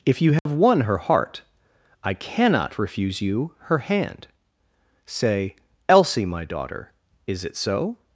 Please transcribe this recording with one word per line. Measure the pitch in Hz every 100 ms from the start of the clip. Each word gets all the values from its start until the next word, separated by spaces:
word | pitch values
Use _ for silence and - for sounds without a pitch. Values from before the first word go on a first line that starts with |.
"If | - 131
you | 165
have | 147 151
won | 147 233 208
her | 107 98
heart, | - - 60 - _ _ _ _ _ _
I | 190
cannot | 196 - - 240 135 73 -
refuse | 101 - 95 95
you | 101 104 156 _
her | - 156
hand. | - 202 160 - - _ _ _ _ _ _ _
Say, | - - 117 101 95 - _ _ -
Elsie, | 190 175 123
my | 95 85
daughter, | 82 82 65 - - _ _ _ -
is | 92
it | 90
so?" | - 104 98 196 240 _